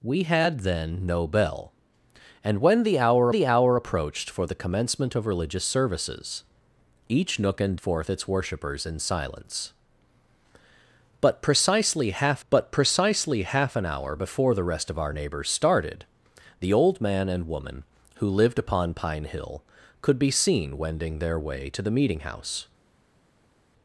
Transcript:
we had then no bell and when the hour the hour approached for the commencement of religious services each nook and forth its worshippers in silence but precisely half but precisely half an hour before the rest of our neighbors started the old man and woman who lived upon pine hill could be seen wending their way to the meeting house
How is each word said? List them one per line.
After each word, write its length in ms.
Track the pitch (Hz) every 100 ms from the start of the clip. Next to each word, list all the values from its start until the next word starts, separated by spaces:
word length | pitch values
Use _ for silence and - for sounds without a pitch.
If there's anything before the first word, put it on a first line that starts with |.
we 200 | 110 160
had 380 | 165 165 170 143
then 440 | 92 85 80 90
no 220 | 90 87 82
bell 460 | 104 85 - - _ _ _ _ - - -
and 160 | 104 101
when 220 | 151 226
the 160 | 220 156
hour 320 | 117 123 123
the 160 | 214
hour 320 | 135 120 127
approached 540 | 123 - 87 76 - -
for 180 | - 87
the 80 |
commencement 580 | - 95 95 123 - 127
of 140 | 120 107
religious 380 | 90 80 92
services 800 | - 131 131 85 - 64 - - _ _ _ _ _ _ _
each 280 | 123 - -
nook 220 | 98 95
and 180 | 98
forth 320 | 90 - 82 80
its 200 | 92 -
worshippers 580 | 95 90 76 73 71
in 140 | 80 80
silence 760 | - 87 69 - - - - _ _ _ _ _ _ _ _ - _ _ _ _ _ _
but 220 | 139 -
precisely 680 | - 139 - 208 214 165 113
half 340 | 92 139 143 -
but 220 | 139 -
precisely 720 | - 135 - 196 208 - 120
half 340 | 92 139 139 120
an 80 |
hour 320 | 90 71 67 76
before 380 | 92 - 131
the 80 | 101
rest 260 | 87 78 -
of 80 | 80
our 160 | 73
neighbors 380 | 73 73 73 -
started 560 | - 156 156 76 - - _ _ - - _
the 120 | 90
old 280 | 104 175 190
man 280 | 104 98 95
and 200 | 90 82
woman 340 | 78 69 - - _ _ -
who 120 | 104
lived 300 | 98 117 117
upon 340 | - 95 85
pine 320 | 85 85 76
hill 380 | 76 78 71 65 _ - - _
could 180 | - 131
be 120 | 139
seen 460 | - - 139 73 73
wending 420 | 80 80 82 78
their 200 | 82 82
way 300 | 73 67 69
to 120 | -
the 80 | 101
meeting 300 | 123 139 78
house 460 | 69 - - - - _ _ _ _ _ _ _ _ _ _ _